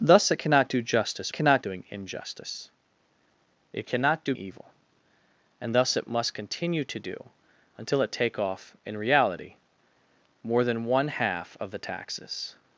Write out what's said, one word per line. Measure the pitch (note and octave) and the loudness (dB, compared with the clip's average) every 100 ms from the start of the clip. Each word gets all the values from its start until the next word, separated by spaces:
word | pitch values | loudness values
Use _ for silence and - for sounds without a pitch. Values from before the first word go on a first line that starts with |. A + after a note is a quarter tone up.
Thus | D3+ G3 - | 10 8 8
it | D#3+ | 0
cannot | D3+ C#3+ B2+ | 4 4 6
do | B2+ | 0
justice | A#2+ A#2 G#2+ - - | 2 0 0 -6 -8
cannot | - D3+ C3+ | 0 4 4
doing | G2+ F#2 - | 0 -8 -10
injustice; | G#2 F#2+ - - - - - - _ _ _ _ _ _ _ _ _ _ | -12 -10 -10 -10 -14 -12 -14 -16 _ _ _ _ _ _ _ _ _ _
it | - | -10
cannot | - B2 C#3 D#3+ | -4 0 0 0
do | - | -2
evil; | B2+ F#2+ - - _ _ _ _ _ _ _ _ _ | -4 -6 -14 -20 _ _ _ _ _ _ _ _ _
and | A#2 A#2+ | 2 2
thus | B2+ - | 4 0
it | - | -2
must | A#2 A#2 | -2 -2
continue | - G#2 - E3+ E3 C3+ | -6 -10 -6 -2 -2 -4
to | A2 | -8
do, | F#2 - - _ _ _ _ - | -8 -10 -14 _ _ _ _ -14
until | A#2 C#3 | -2 0
it | A#2 | 0
take | - A#2+ - | 0 -2 0
off, | G2 F#2+ - _ | -4 -4 -12 _
in | - G#2+ | -10 -6
reality, | A2 C#3+ A2+ E2 D2+ - _ _ _ _ _ _ _ _ | 2 4 4 0 -12 -20 _ _ _ _ _ _ _ _
more | A2+ A#2 | 0 2
than | B2 A#2 A#2 | 2 -2 0
one | C3 D3 | 0 0
half | - A2 F2 F2+ - | -2 -2 -2 -8 -10
of | G2 | -8
the | G2 | -8
taxes. | - F2+ - - - - - - _ | -8 -10 -10 -12 -10 -12 -12 -16 _